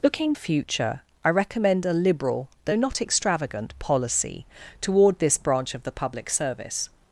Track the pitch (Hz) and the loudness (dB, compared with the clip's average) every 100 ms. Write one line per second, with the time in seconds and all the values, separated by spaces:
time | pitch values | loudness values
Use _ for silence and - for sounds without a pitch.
0 | 285 - 311 294 - 147 - - 113 123 | 2 2 -2 -2 -2 -2 -2 -4 -4 -4
1 | _ _ 160 175 202 226 202 185 180 170 | _ _ 0 2 0 0 2 2 0 2
2 | 185 156 135 120 131 _ - 214 262 - | 2 2 0 -2 -6 _ -2 0 0 -2
3 | 233 - 208 165 147 104 113 - - 139 | -2 0 0 -2 -4 -6 -10 -10 0 0
4 | 120 - - 87 - - - - - 190 | 2 -2 -4 -8 -16 -20 -20 -8 2 6
5 | 202 185 156 - 156 131 131 131 135 - | 6 6 2 2 2 0 -2 -8 -10 -6
6 | 127 120 - - 143 117 - - - _ | -6 -6 -6 -4 -2 -6 -8 -8 -8 _
7 | _ | _